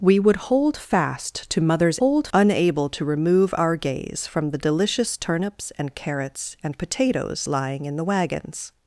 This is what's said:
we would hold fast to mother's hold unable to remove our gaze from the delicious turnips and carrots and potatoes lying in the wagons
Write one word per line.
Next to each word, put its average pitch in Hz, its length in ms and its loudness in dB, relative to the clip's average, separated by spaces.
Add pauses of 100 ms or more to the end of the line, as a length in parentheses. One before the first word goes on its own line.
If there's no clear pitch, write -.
we 196 160 8
would 202 300 2
hold 285 280 2
fast - 720 -2
to 180 100 0
mother's 165 380 2
hold 285 340 2
unable 175 560 4
to 147 160 -6
remove 175 540 2
our 165 160 2
gaze - 520 -6
from 151 220 -2
the 147 80 -4
delicious 175 600 0
turnips 185 600 -4
and 143 160 -6
carrots - 720 -8
and - 160 -6
potatoes - 680 -2
lying 139 380 -4
in 143 140 -6
the 165 80 -4
wagons 180 680 -4 (160)